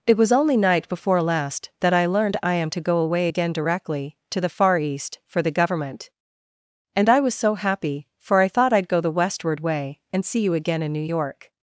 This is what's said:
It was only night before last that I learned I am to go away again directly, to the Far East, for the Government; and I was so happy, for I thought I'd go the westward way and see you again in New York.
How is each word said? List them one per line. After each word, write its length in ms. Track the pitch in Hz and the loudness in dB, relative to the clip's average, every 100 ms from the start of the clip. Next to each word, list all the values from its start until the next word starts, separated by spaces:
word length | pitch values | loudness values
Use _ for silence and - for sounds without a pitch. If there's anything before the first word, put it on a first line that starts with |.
| - | 2
It 100 | 214 | 4
was 140 | 220 | 4
only 260 | 247 311 247 | 4 4 2
night 320 | 196 175 - | 2 0 -2
before 320 | 175 - 180 | -6 0 0
last 480 | 165 165 139 - - _ | 2 -2 -4 -8 -14 _
that 140 | 180 | 2
I 120 | 180 | 2
learned 320 | 175 196 208 - | 2 0 0 -2
I 140 | 175 | -2
am 140 | 175 160 | -2 -2
to 100 | 175 | -4
go 160 | 156 170 | 0 0
away 300 | 160 175 | 0 0
again 260 | 175 165 170 | 0 -2 -2
directly, 680 | 160 156 180 - 147 139 _ _ | -2 -2 -4 -4 -6 -6 _ _
to 80 | 180 | -4
the 100 | 175 | -4
Far 300 | - 190 180 | 2 2 2
East, 400 | 147 143 - - _ | -2 -6 -10 -16 _
for 160 | 175 | -2
the 80 | 160 | -2
Government; 580 | 160 170 170 143 - - _ _ _ _ _ _ _ _ | 0 0 0 -6 -10 -18 _ _ _ _ _ _ _ _
and 140 | - 208 | 0 4
I 100 | 254 | 4
was 160 | 269 | 2
so 200 | - 214 | 0 -2
happy, 520 | 208 196 190 151 143 - _ | 0 -4 -2 -4 -6 -10 _
for 240 | - 190 | 0 2
I 80 | 190 | 4
thought 240 | - 254 | 2 2
I'd 160 | 220 180 | 2 2
go 120 | 175 | 0
the 100 | 165 | 0
westward 480 | 165 180 - 165 151 | 0 -2 -2 -4 -2
way 400 | 165 151 139 143 _ | -4 -4 -6 -12 _
and 120 | 190 | -6
see 160 | - 233 | -2 -2
you 120 | 202 | 0
again 300 | 165 156 165 | 0 -2 -2
in 100 | 151 | -2
New 80 | 151 | -4
York. 500 | 156 165 143 - - _ | -4 -4 -4 -8 -20 _